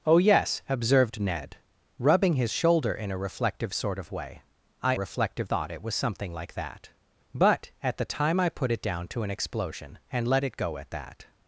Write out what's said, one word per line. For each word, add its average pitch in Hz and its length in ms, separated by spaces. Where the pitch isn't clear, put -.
"Oh, 160 140
yes," 185 500
observed 123 520
Ned, 87 380
rubbing 170 340
his 127 180
shoulder 165 400
in 98 200
a 95 60
reflective 98 560
sort 95 260
of 87 120
way. 69 300
"I 131 160
reflective 107 560
thought 82 260
it 80 140
was 113 100
something 101 380
like 85 220
that. 76 360
But, 175 360
at 131 160
the 120 60
time 160 360
I 180 100
put 120 220
it 113 100
down 87 260
to 117 140
an 101 80
explosion, 87 720
and 120 140
let 131 160
it 135 140
go 85 220
at 71 120
that." 67 360